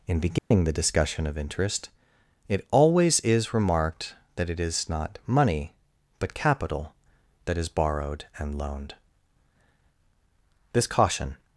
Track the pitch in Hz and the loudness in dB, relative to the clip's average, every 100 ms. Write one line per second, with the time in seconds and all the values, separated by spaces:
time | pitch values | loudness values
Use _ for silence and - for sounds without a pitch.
0 | - 85 85 80 _ 101 80 76 - - | -2 -2 0 -2 _ 2 4 0 0 2
1 | 76 - 78 76 73 - 101 - - _ | 0 -2 -4 -4 -6 -2 -2 -4 -10 _
2 | _ _ _ _ - 98 - 131 156 175 | _ _ _ _ -4 -4 2 4 6 6
3 | 175 - 117 113 110 113 98 82 80 - | 4 2 2 2 2 0 2 2 0 -4
4 | - - _ - 87 85 85 80 - 80 | -16 -16 _ -6 -4 -2 -2 -4 -4 -4
5 | 76 - - 135 131 78 73 _ _ _ | -6 -8 -2 2 2 0 -6 _ _ _
6 | _ _ - - 151 147 78 73 78 _ | _ _ -8 -2 0 0 -2 -6 -6 _
7 | _ _ _ _ - 85 80 - 78 76 | _ _ _ _ -4 -4 -2 0 0 0
8 | 71 73 - - 73 71 71 71 69 - | -6 -8 -12 -10 -8 -6 -6 -8 -12 -16
9 | _ _ _ _ _ _ _ _ _ _ | _ _ _ _ _ _ _ _ _ _
10 | _ _ _ _ _ _ _ 120 - - | _ _ _ _ _ _ _ 0 0 2
11 | 104 - 69 71 _ | 2 2 -8 -10 _